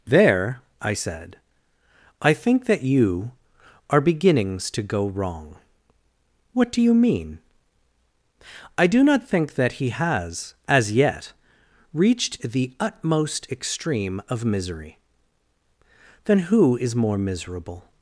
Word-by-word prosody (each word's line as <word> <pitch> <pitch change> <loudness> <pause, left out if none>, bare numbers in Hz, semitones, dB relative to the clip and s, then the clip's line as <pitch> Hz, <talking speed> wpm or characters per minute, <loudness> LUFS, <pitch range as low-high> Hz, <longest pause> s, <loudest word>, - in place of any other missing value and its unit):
There, 125 +8 +4 0.2
I - - -2
said, - - -8 0.8
I 150 +2 +6
think 245 - +1
that 210 - +2
you 120 -6 +1 0.6
are 145 +1 +5
beginnings 145 - +1
to 115 - -4
go 100 -1 -3
wrong. 90 -6 -7 1.0
What 245 -1 +1
do 240 - +1
you 235 0 +5
mean? 80 - +1 1.4
I 175 - +6
do 245 +8 +5
not 275 -3 +3
think 155 - -1
that 125 -3 +1
he 130 -3 -3
has 100 - -4
as 125 -7 +4
yet 135 +6 +1 0.6
reached 190 - 0
the 130 -1 -2
utmost 160 -9 -2
extreme 100 -2 -4
of 120 -2 -5
misery. 90 -7 -5 1.3
Then 205 -2 +4
who 180 - +4
is 120 -1 -4
more 110 -4 0
miserable? 90 -2 -8
130 Hz, 120 wpm, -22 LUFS, -, 1.4 s, I